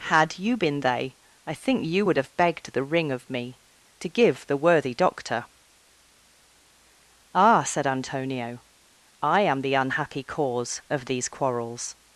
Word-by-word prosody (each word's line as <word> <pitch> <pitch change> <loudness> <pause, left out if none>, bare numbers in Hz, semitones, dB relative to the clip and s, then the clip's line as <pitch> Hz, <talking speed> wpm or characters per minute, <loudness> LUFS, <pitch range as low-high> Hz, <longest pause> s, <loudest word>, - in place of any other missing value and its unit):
Had 160 -1 +4
you 230 +7 -1
been 150 -8 0
they, 125 0 -1 0.3
I 160 - -4
think 250 - -1
you 190 +6 +1
would 165 -7 +2
have 135 -1 -1
begged 175 -2 +1
the 125 - -1
ring 155 +1 0
of 130 0 -7
me 125 0 -7 0.4
to - - -6
give 180 - +3
the 140 - 0
worthy 150 -3 +3
doctor." - - -1 1.9
"Ah!" 215 +4 +7
said 150 -4 -2
Antonio, 130 -2 -4 0.6
"I 195 - +4
am 150 -10 +2
the 135 0 -1
unhappy 135 +1 -1
cause 125 -4 -3
of 145 -4 -3
these 125 -1 -2
quarrels." 120 -3 -4
140 Hz, 150 wpm, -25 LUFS, 130-165 Hz, 1.9 s, Ah